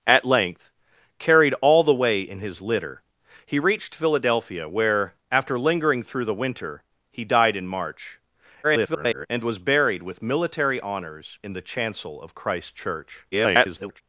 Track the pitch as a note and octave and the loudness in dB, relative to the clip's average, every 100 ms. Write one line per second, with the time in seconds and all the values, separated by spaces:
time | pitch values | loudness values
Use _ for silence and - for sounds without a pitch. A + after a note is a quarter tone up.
0 | - B2+ B2+ B2+ F#2 F2 - _ _ _ | 6 4 6 2 2 -6 -20 _ _ _
1 | _ _ - D#3+ D3 B2+ C#3 D#3+ D3+ B2+ | _ _ 4 6 6 4 6 6 6 4
2 | B2 G#2 G2 G2 G#2 F2 G2 A2 D#2 C2 | 2 0 -4 -10 -10 -8 -4 -4 -4 -14
3 | _ _ _ - _ C#3+ E3+ G#3 - - | _ _ _ -20 _ 0 0 0 -6 -2
4 | D#3+ D3 A#2+ A#2 - F2+ D#2 G2 A2 G#2 | 0 2 2 0 -2 -10 -6 0 2 2
5 | F#2+ _ _ C3 B2+ B2+ C#3+ E3+ D#3 B2+ | 0 _ _ -2 0 0 0 2 0 0
6 | - C3+ A2 G2+ C3 A#2+ E2+ D2 _ _ | -4 -4 -4 -2 -4 -6 -10 -12 _ _
7 | _ - G#2 A#2+ A2+ G2 F#2 F#2+ D#2+ - | _ -14 2 4 4 2 -6 -4 -6 -8
8 | - - _ _ _ - D3+ D3+ G#2 D#3+ | -18 -20 _ _ _ -6 0 0 0 0
9 | A#2+ A2+ - A#2+ A#2 G#2 F2+ C#3+ C3+ F#2 | -2 -4 -4 -4 -4 -4 0 2 2 -2
10 | F2 F2+ A2+ C#3+ E3+ - C#3 B2+ G2+ G2 | -8 -8 -4 -2 -2 -2 -2 -2 -4 -6
11 | E2 D#2 - - G#2 F#2 - - A2+ G2+ | -8 -14 -18 -16 -10 -10 -8 -4 -4 -6
12 | E2+ D2 E2 - - F2+ - - G2+ D#2+ | -12 -14 -16 -8 -4 -4 -6 -8 -6 -6
13 | - - _ G2 A2+ F#2 G2 E2 G2 - | -10 -20 _ -2 2 4 2 -2 -14 -14